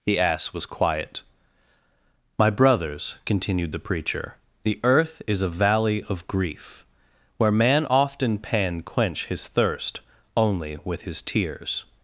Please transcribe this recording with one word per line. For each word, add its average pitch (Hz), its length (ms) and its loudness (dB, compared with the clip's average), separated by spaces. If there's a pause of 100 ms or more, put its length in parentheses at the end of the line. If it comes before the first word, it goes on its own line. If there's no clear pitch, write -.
The 104 100 2
ass 85 340 0
was 85 140 -6
quiet. - 560 -4 (1120)
"My 107 140 6
brothers," 101 720 0
continued 92 500 -2
the - 140 -8
preacher, 82 520 -4 (240)
"the - 200 -2
earth 143 460 2
is 98 140 0
a 92 80 0
valley 104 540 2
of 92 220 -6
grief, - 600 -4 (500)
where 107 160 4
man 123 340 4
often 131 520 0
pan 92 440 -2
quench 95 440 -2
his - 220 -6
thirst - 520 0 (380)
only 87 480 0
with 87 160 -4
his 82 200 -6
tears." - 640 -4 (200)